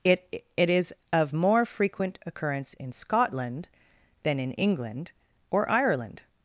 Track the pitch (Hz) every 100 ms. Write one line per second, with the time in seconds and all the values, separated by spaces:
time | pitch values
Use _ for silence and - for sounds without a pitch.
0 | 185 180 _ - _ - 175 180 170 -
1 | _ 165 151 156 185 226 233 - 202 -
2 | 190 - - - 151 139 135 - 131 -
3 | - 220 240 131 123 127 175 _ _ _
4 | _ _ 151 143 131 - 202 165 117 117
5 | 170 _ _ _ _ 190 - 233 269 139
6 | 110 - _ _